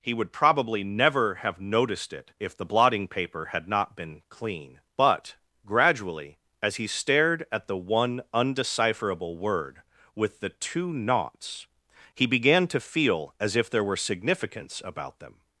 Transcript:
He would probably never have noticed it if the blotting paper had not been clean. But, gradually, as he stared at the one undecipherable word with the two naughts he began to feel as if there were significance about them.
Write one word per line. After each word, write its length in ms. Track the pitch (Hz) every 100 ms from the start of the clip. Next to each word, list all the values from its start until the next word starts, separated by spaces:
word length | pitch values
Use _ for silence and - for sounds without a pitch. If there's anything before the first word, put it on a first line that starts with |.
He 120 | -
would 180 | 117 107
probably 520 | - 151 147 113 107
never 520 | 98 104 143 139 110
have 260 | 92 107 90
noticed 500 | 98 110 123 92 -
it 200 | 71 - _
if 180 | 95 -
the 80 |
blotting 420 | 87 107 123 107 95
paper 380 | 98 87 82 80
had 160 | 85 82
not 280 | 104 101
been 280 | - 82 78 _
clean. 500 | - 113 87 69 65 _ -
But, 380 | 135 90 - - _ _
gradually, 720 | 104 110 160 135 95 80 73 76 _ _
as 160 | 107 -
he 100 | 107
stared 580 | - - 143 160 165 -
at 160 | 110 -
the 100 | 98
one 440 | 90 113 123 123 -
undecipherable 1040 | 117 131 135 131 - 113 110 104 87 87 85
word 440 | 104 92 69 64 _ _ _
with 240 | - 107 _
the 100 | 98
two 420 | _ - 165 180
naughts 760 | 151 107 123 69 _ - - - _ _ _ -
he 120 | -
began 420 | 127 123 120 175 180
to 120 | -
feel 540 | - 165 139 85 73 _
as 160 | 104
if 140 | 113 113
there 140 | 117
were 140 | 101 95
significance 840 | - 87 117 185 - 78 69 -
about 360 | 95 82 67 _
them. 160 | 65 50 _ _